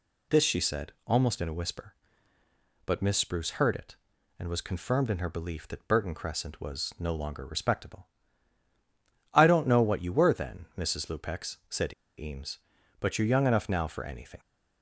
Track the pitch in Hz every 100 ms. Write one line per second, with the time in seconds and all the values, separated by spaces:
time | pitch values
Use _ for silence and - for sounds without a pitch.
0 | _ _ _ 156 - 90 - 73 73 _
1 | - 123 127 - 85 80 87 - - _
2 | _ _ _ _ _ _ _ _ - 87
3 | 98 98 - 87 82 - 135 - - -
4 | _ _ _ - 87 85 - 90 - 131
5 | 127 90 87 85 85 80 - - _ 110
6 | 98 80 82 78 76 - 76 69 - -
7 | 85 80 73 71 67 - - 110 - -
8 | - _ _ _ _ _ _ _ _ _
9 | _ _ _ 143 160 170 131 120 110 98
10 | 87 104 175 - 65 90 85 - 82 78
11 | - 78 - 82 - - _ - 80 -
12 | _ - 76 67 - - _ _ _ _
13 | 101 - 110 127 135 110 - 90 80 -
14 | - 62 - - _ _ _ _